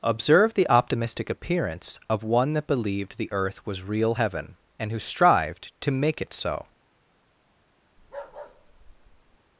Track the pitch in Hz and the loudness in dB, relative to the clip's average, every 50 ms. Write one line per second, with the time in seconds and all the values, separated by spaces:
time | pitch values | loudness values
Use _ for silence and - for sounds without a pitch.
0 | - 117 113 110 - - 151 180 208 220 - - 175 - 131 120 - - 120 110 | 0 -2 -2 0 4 6 6 6 6 4 2 0 4 6 4 4 4 2 -2 -2
1 | 117 113 - - 110 - - _ - - 170 175 131 90 80 87 - - - - | -2 -4 -4 -6 -4 -6 -6 _ -4 -2 -2 -2 -2 -4 -4 -6 -8 -8 -10 -10
2 | - - 110 104 110 110 113 120 127 147 156 151 147 - 143 127 107 101 98 98 | -4 -4 -4 -2 0 2 2 2 2 2 0 -2 0 0 -2 0 0 -2 -2 -2
3 | 98 - - - 110 - 104 98 95 95 - - _ 110 98 95 92 98 107 110 | -4 -6 -6 -8 -6 -4 -2 -2 -2 -2 -4 -6 _ -8 -8 -6 -4 -2 0 2
4 | 110 113 117 123 120 101 92 78 76 78 85 _ _ _ _ - 113 107 110 110 | 2 2 2 2 0 -2 -2 -6 -8 -10 -16 _ _ _ _ -8 -6 -6 -4 -2
5 | - - - - 180 180 135 90 78 78 85 - - - _ _ - 147 135 131 | -2 -4 2 6 6 6 6 6 2 -2 -6 -10 -16 -20 _ _ -4 -2 0 0
6 | 143 156 151 - - - - - - 85 73 - - _ _ _ _ _ _ _ | 0 -2 -2 -4 -8 -8 -6 -4 -2 -2 -2 -4 -8 _ _ _ _ _ _ _
7 | _ _ _ _ _ _ _ _ _ _ _ _ _ _ _ _ _ _ _ - | _ _ _ _ _ _ _ _ _ _ _ _ _ _ _ _ _ _ _ -20
8 | - _ - 571 - - - - - - - _ _ - - - - - - _ | -20 _ -16 -16 -14 -14 -16 -18 -18 -18 -20 _ _ -20 -20 -20 -20 -20 -20 _
9 | - - - _ _ _ _ _ _ _ _ | -20 -20 -20 _ _ _ _ _ _ _ _